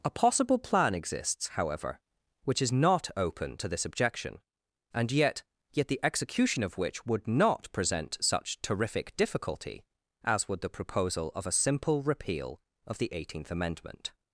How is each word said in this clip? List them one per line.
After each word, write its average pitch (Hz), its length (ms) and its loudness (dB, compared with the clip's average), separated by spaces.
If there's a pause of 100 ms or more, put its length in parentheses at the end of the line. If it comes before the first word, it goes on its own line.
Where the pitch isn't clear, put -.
A 151 60 2
possible 254 480 4
plan 165 380 2
exists, - 540 -4
however, 78 500 -2 (440)
which 131 180 2
is 123 100 2
not 160 440 4
open 80 420 -2
to - 120 -6
this 85 160 -2
objection, - 560 -2 (540)
and 117 180 0
yet 143 320 2 (300)
yet 143 160 0
the 135 120 0
execution 156 640 0
of 90 140 -4
which - 280 -2
would 113 220 0
not 156 440 2
present 85 500 -2
such - 400 -2
terrific - 560 -2
difficulty - 680 -4 (400)
as 110 240 0
would 95 140 -4
the 92 80 -4
proposal 92 680 -2
of 95 100 -6
a 92 60 -2
simple 143 500 2
repeal 80 600 -2 (260)
of - 100 -6
the - 140 -2
Eighteenth 78 400 -6
Amendment. 85 640 -4 (200)